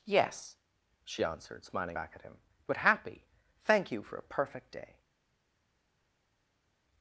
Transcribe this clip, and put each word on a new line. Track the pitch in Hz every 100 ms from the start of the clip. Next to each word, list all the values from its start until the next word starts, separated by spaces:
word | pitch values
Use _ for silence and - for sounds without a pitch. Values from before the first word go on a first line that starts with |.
"Yes," | - 196 - - - - _ _ _ _
she | - -
answered, | 87 78 - 58
smiling | - 98 90
back | 82 80 -
at |
him, | - - _ _ -
"but | 139
happy. | 190 214 - - _ _ _ _
Thank | - 214 170
you | 107
for | - -
a |
perfect | - - 139 127 _
day." | - - - _ _ _ _ _ _ _ _ _ _ _ _ _ _ _ _ _ _ _ _